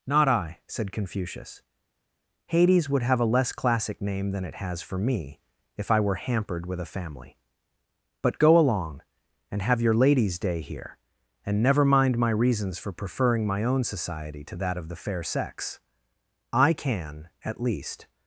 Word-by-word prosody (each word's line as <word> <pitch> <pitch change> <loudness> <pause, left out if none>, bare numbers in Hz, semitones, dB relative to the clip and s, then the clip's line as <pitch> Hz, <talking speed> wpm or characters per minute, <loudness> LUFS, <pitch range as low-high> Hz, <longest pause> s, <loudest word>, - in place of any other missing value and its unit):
"Not 150 +2 +4
I," 95 -11 0
said 105 -4 -5
Confucius. 95 -4 -7 0.9
"Hades 175 -1 +4
would 140 -3 +1
have 125 0 +2
a 115 -2 +2
less 125 +1 +2
classic 115 -4 -1
name 100 -1 -3
than 95 -2 -4
it 85 - -9
has 90 -3 -5
for 95 +1 -6
me 95 - -3 0.4
if 105 - -6
I 110 -1 +5
were 100 -2 0
hampered 100 -6 -3
with 90 -1 -5
a 85 - -9
family. 85 -6 -9 0.8
But - - 0
go 160 +2 +8
along 95 - +1 0.5
and 100 -1 -4
have 120 +2 +2
your 115 -1 +3
ladies' 120 -8 +4
day 85 -4 -2
here, 70 - -11 0.5
and 105 +2 0
never 140 +3 +5
mind 135 -3 +4
my 120 -1 +2
reasons 105 -5 +1
for 100 - -6
preferring 110 +4 0
my 100 +1 -1
own 130 +1 +1
society 80 -7 -5
to 85 - -11
that 90 -1 -2
of 80 -2 -8
the 85 - -8
fair 90 -2 -5
sex. - - -4 0.7
I 135 +7 +5
can 85 - -5 0.2
at 110 +2 -6
least 120 -6 -4
105 Hz, 170 wpm, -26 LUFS, 90-125 Hz, 0.9 s, go